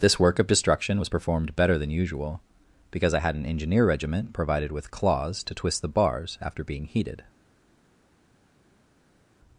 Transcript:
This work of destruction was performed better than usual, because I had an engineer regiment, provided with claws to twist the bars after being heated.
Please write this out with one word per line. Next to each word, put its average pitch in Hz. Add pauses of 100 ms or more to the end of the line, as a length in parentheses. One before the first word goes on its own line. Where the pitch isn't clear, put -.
This -
work 87
of 101
destruction 98
was 98
performed 82
better 90
than 73
usual, 80 (500)
because 85
I 76
had 80
an 73
engineer 82
regiment, 78
provided 76
with 73
claws 82
to -
twist -
the 82
bars 80
after 78
being 73
heated. - (2250)